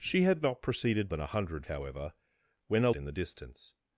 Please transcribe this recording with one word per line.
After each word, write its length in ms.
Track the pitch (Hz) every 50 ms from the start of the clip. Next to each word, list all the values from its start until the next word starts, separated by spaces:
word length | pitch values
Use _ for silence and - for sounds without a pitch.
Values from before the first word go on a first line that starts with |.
| -
She 200 | - - 190 180
had 180 | 185 185 160
not 220 | 151 135 123 - -
proceeded 500 | - 120 - - 120 110 107 101 95
than 100 | 85 76
a 80 | 73
hundred 400 | 71 - 107 98 82 80 73
however, 500 | 65 - 78 71 69 69 65 69 71 76 - _ _ _ _ _ _ _ _ _ _ _
when 160 | 104 110 123
a 60 | 123 107
in 100 | 73 69
the 60 | 71
distance. 640 | 73 90 87 - - - 67 62 60 - - - _ _ _ _ _